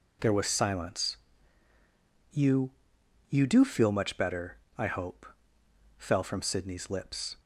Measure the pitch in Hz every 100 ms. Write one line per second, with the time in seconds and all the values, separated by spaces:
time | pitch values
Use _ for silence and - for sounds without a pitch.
0 | _ _ 117 101 - - 107 95 82 -
1 | - - _ _ _ _ _ _ _ _
2 | _ _ _ 151 139 135 131 _ _ _
3 | _ _ _ 139 135 240 262 - 110 101
4 | 95 - 92 90 87 - _ - 107 -
5 | 90 - - _ _ _ _ _ _ _
6 | - 98 92 98 - 98 92 90 - 95
7 | - - - -